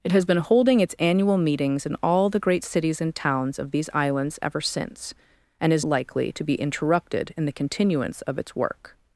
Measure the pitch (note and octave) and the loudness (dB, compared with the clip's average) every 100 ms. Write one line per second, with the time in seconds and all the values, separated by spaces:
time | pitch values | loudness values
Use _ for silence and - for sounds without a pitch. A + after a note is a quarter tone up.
0 | F#3+ F#3+ F3+ F3 D#3+ A#3 B3+ B3 F3+ - | 4 2 4 0 4 4 6 4 2 2
1 | E3+ F#3 G3 G3 D#3+ C#3+ C#3 C#3 D3 - | 2 4 2 2 2 0 0 -2 -4 -2
2 | E3 F#3 G3+ G#3 F#3+ F3+ - F3 D#3+ D#3 | 2 2 2 2 0 0 0 -2 -2 -2
3 | D#3+ - D3 C3+ C3 - C#3 D3 D#3 D3+ | -4 -2 -2 0 -2 -6 -4 -4 -2 -2
4 | C#3+ C#3 C#3+ - - D3+ - - - - | 0 0 -4 -4 -6 -4 -4 -6 -8 -10
5 | - - _ _ _ _ D#3+ D#3+ D#3 C#3 | -16 -16 _ _ _ _ 2 2 2 0
6 | B2+ C3 B2+ - D3+ C#3+ D3 - D3+ E3+ | -2 -4 -4 -4 -4 -2 -2 -2 0 0
7 | _ F#2+ - - D3 - C#3+ - G3+ D3+ | _ -6 -4 -4 -4 -2 -6 0 0 2
8 | A2 - - C3+ - - - - - _ | -2 -6 -6 -6 -6 -4 -4 -4 -16 _
9 | _ | _